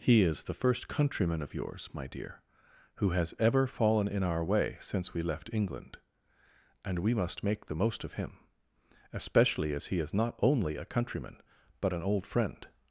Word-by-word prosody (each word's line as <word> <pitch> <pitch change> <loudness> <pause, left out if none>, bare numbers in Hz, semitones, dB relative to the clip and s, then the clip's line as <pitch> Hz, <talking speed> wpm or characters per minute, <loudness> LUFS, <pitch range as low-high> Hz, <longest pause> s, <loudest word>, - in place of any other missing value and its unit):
He 115 -4 +7
is 80 -5 0
the - - -4
first 125 -1 +1
countryman 90 - +1
of 70 - -10
yours, - - -6
my 65 - -6
dear, - - -10 0.5
who 100 - +1
has 85 -2 0
ever 130 +4 +4
fallen 110 -4 +3
in 100 -1 -1
our 85 -2 0
way - - +1
since 90 -2 -3
we 85 - -1
left 85 +7 -4
England, 105 -5 -3 0.8
and 95 -2 -3
we 105 +7 +2
must 90 -7 -2
make 105 +1 -1
the 80 - -5
most 110 +7 0
of - - -8
him! - - -6 0.7
Especially 75 -1 +3
as 70 +6 -3
he 90 - +1
is 75 - -3
not 115 +4 0
only 110 - +3
a - - -8
countryman, 120 0 -3 0.4
but 95 - +1
an 85 - -3
old 100 +1 0
friend." - - -2
95 Hz, 185 wpm, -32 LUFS, 85-115 Hz, 0.8 s, He